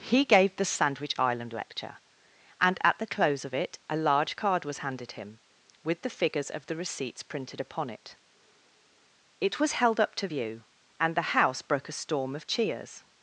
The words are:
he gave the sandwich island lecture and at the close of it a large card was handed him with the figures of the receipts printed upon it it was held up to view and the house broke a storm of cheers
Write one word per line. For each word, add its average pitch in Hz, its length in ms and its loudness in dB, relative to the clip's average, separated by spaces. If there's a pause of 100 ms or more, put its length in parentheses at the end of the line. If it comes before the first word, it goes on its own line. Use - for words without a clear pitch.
he 269 240 4
gave 196 300 8
the 196 100 0
sandwich 143 520 -2
island 120 360 0
lecture - 440 -10 (600)
and 185 240 6
at - 160 4
the 220 80 -4
close 147 380 2
of 131 80 -6
it 147 260 -4 (100)
a 156 60 -2
large 156 400 2
card 185 300 0
was 143 140 -6
handed 131 340 -8
him 107 260 -12 (440)
with 165 180 -2
the 247 80 -4
figures 151 400 -2
of - 160 -8
the 160 100 -4
receipts 160 480 -8
printed 135 380 -8
upon 139 280 -6
it - 280 -16 (1200)
it 196 200 -2
was 294 140 0
held 233 260 2
up - 160 2
to - 120 -4
view 117 400 -6 (340)
and 165 160 2
the 165 220 0
house 147 240 2
broke - 280 -2
a 156 40 -12
storm 135 420 -4
of 156 120 -10
cheers 123 560 -4 (200)